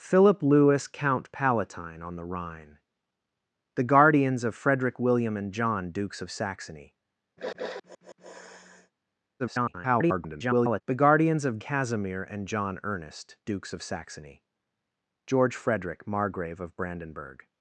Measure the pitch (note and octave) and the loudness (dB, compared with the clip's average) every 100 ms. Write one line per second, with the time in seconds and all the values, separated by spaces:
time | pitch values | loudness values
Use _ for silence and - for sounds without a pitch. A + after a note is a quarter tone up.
0 | - F#3 G3 G3+ C#3 D3 C#3+ C#3 - - | 4 6 6 6 4 6 6 4 -2 -4
1 | D3 B2+ - - C3+ A2+ F#2+ - E2+ E2 | -2 -2 -4 -2 0 0 -2 -8 -14 -12
2 | E2+ F2 E2+ F2+ E2+ D#2+ D2+ D2+ _ _ | -12 -10 -8 -8 -8 -12 -20 -20 _ _
3 | _ _ _ _ _ _ _ - A#2+ C#3 | _ _ _ _ _ _ _ -4 4 8
4 | D#3 D3+ C3+ B2+ A#2 - C#3+ C3+ B2+ - | 8 8 4 0 -2 0 2 2 0 0
5 | B2 B2 A#2 G#2 G2+ G2 A#2 G#2 F2+ F2+ | 2 2 2 -2 -4 -2 -2 -2 -4 -4
6 | G2+ - F#2 - G#2 F#2+ - D#2 C#2+ _ | -6 -6 -12 -6 -6 -6 -14 -16 -18 _
7 | _ _ _ _ - - - - _ - | _ _ _ _ -12 -10 -12 -12 _ -20
8 | - - - - - - - - _ _ | -20 -20 -20 -20 -20 -20 -20 -20 _ _
9 | _ _ _ _ A#2+ - A#2+ F2 C3 A#2+ | _ _ _ _ -6 -2 -4 -4 0 2
10 | E3+ F#2 E2 D2+ B2 A#2+ A#2+ G#2 - C3 | 2 0 -4 -6 0 2 2 -2 -4 2
11 | C#3+ D#3 D#3+ D#3+ C3+ A2 - C#3+ B2 A2+ | 4 6 4 0 -2 -6 -6 -4 -2 -2
12 | G2 F#2+ F#2+ G#2 F#2+ G#2+ G2+ F#2 G2+ G2 | -4 -6 -8 -8 -4 -4 -4 -6 -6 -8
13 | D2+ - - - - G2 - F2+ - F2+ | -10 -16 -20 -14 -8 -6 -6 -12 -10 -10
14 | D#2+ - D2 C2+ _ _ _ _ _ _ | -10 -16 -18 -20 _ _ _ _ _ _
15 | _ _ - C3 B2+ - - G#2+ F2+ D#2 | _ _ -2 2 2 0 -2 -2 -2 -10
16 | - G#2 G#2 F#2+ E2 E2+ E2+ - F2+ F2 | -6 -2 -2 -4 -8 -8 -12 -8 -8 -6
17 | D#2+ D#2 C#2 B1+ _ _ | -10 -12 -14 -18 _ _